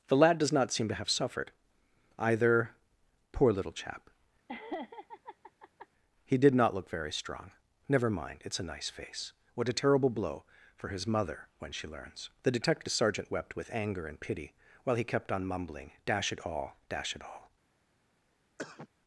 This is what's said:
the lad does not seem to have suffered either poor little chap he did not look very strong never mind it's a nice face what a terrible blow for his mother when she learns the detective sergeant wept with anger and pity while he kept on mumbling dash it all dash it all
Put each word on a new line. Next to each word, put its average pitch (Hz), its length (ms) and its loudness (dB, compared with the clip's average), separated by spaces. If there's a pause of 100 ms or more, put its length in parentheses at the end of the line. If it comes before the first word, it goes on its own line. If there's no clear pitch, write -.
the 135 100 4
lad 160 200 8
does 151 140 2
not 131 200 2
seem 117 180 0
to 104 60 -2
have 101 140 -4
suffered - 420 -2 (680)
either 113 560 4 (580)
poor 123 200 6
little 87 180 -2
chap - 380 -12 (2250)
he 131 100 2
did 131 180 8
not 113 200 4
look 92 140 -6
very 78 240 -6
strong - 400 -10 (340)
never 123 220 4
mind 71 320 -4
it's - 180 -8
a 104 40 -6
nice 76 260 -8
face - 440 -12 (200)
what 117 160 -2
a 123 40 -2
terrible 139 360 4
blow 101 360 -2 (300)
for - 140 -10
his 95 180 -4
mother 107 420 0 (100)
when 76 120 -12
she - 160 -10
learns 73 420 -14 (140)
the 139 80 4
detective 123 420 -2
sergeant 104 380 0
wept 90 240 -6
with - 160 -8
anger 104 380 -4
and 73 100 -12
pity 80 340 -8 (300)
while 123 140 0
he 117 80 -2
kept - 260 -2
on 95 160 -2
mumbling 80 460 -6 (140)
dash 104 260 0
it - 140 -10
all 76 320 -6 (100)
dash - 260 -6
it - 60 -14
all - 300 -18 (1600)